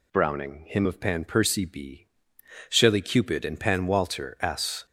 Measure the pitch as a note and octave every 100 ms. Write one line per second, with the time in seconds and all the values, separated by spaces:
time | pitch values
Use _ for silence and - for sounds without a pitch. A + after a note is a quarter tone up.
0 | _ G2 D#2+ C#2+ C#2 C#2+ - G#2 G2 -
1 | G#2 E2+ D#2+ A2+ G#2 - F2 C#2+ C#2 C2+
2 | _ _ _ _ _ - - - A#2 G#2
3 | - B2+ G#2+ D2+ - D#2 G#2+ F#2 F#2 G2
4 | F#2 - C2 - F2 D#2 - - -